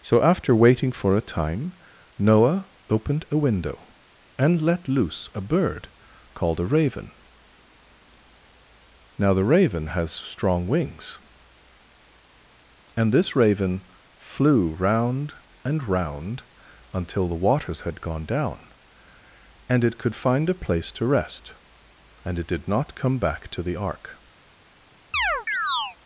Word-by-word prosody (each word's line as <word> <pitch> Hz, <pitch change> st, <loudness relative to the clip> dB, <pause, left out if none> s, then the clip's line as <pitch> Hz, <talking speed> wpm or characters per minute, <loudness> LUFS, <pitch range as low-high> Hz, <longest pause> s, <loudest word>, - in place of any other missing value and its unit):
So, 120 Hz, -, +4 dB
after 160 Hz, -6 st, +4 dB
waiting 125 Hz, +3 st, +6 dB
for 100 Hz, -6 st, +1 dB
a 105 Hz, -, +2 dB
time, 95 Hz, -, -4 dB, 0.4 s
Noah 115 Hz, -, +5 dB, 0.2 s
opened 145 Hz, +9 st, -1 dB
a 150 Hz, -, 0 dB
window, 120 Hz, -, -2 dB, 0.4 s
and 160 Hz, +5 st, +3 dB
let 170 Hz, +1 st, 0 dB
loose 130 Hz, -, -1 dB
a 105 Hz, -, -5 dB
bird 95 Hz, -, -1 dB, 0.4 s
called 85 Hz, -1 st, -2 dB
a 85 Hz, -, -1 dB
raven. 150 Hz, -, 0 dB, 2.1 s
Now 100 Hz, -1 st, +3 dB
the 95 Hz, 0 st, +2 dB
raven 145 Hz, -, +3 dB
has 85 Hz, 0 st, -2 dB
strong 90 Hz, +1 st, -1 dB
wings; -, -, -2 dB, 1.8 s
and 110 Hz, -1 st, +2 dB
this 180 Hz, -, +4 dB
raven 100 Hz, -6 st, +2 dB, 0.3 s
flew 135 Hz, -, +2 dB
round 115 Hz, -, 0 dB, 0.3 s
and 140 Hz, 0 st, -3 dB
round 90 Hz, -, -3 dB, 0.5 s
until 95 Hz, +1 st, -2 dB
the 85 Hz, +1 st, -5 dB
waters 100 Hz, -, +1 dB
had -, -, -8 dB
gone 80 Hz, -2 st, -6 dB
down, -, -, -4 dB, 1.0 s
and 125 Hz, -1 st, +3 dB
it 115 Hz, -1 st, +1 dB
could 120 Hz, -3 st, -2 dB
find 135 Hz, +6 st, +1 dB
a 185 Hz, 0 st, -1 dB
place 85 Hz, -2 st, 0 dB
to -, -, -3 dB
rest, -, -, 0 dB, 0.7 s
and 90 Hz, -1 st, -4 dB
it 85 Hz, -, -6 dB
did 90 Hz, -2 st, -5 dB
not 105 Hz, +9 st, -2 dB
come 130 Hz, 0 st, -1 dB
back -, -, -3 dB
to -, -, -6 dB
the -, -, -5 dB
ark. -, -, -8 dB
110 Hz, 125 wpm, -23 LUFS, 90-135 Hz, 2.1 s, waiting